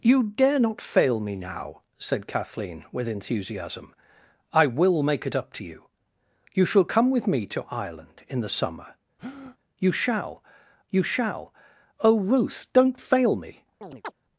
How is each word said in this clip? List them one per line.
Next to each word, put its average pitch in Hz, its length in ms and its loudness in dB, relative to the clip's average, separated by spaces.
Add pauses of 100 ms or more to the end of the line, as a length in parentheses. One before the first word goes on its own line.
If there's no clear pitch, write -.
You 254 200 6
dare 262 340 2
not 226 240 0
fail 131 380 2
me 104 160 -4
now," 82 460 -10 (180)
said 107 260 -4
Kathleen, 95 680 -6
with 123 160 -4
enthusiasm. 101 880 -6 (580)
"I 156 140 4
will 151 380 2
make 143 240 0
it 135 80 -4
up - 180 -4
to 104 120 -10
you. 82 200 -16 (680)
You 185 120 4
shall 185 200 4
come 247 260 2
with 254 160 0
me 131 200 0
to - 220 -6
Ireland 87 580 -10
in 135 120 -4
the 107 100 -4
summer. 82 460 -6 (840)
You 185 140 2
shall 180 500 -4 (480)
you 185 140 2
shall. - 500 -4 (460)
Oh 226 180 6
Ruth, 208 540 0
don't 254 260 4
fail 240 380 2
me!" - 300 -12 (720)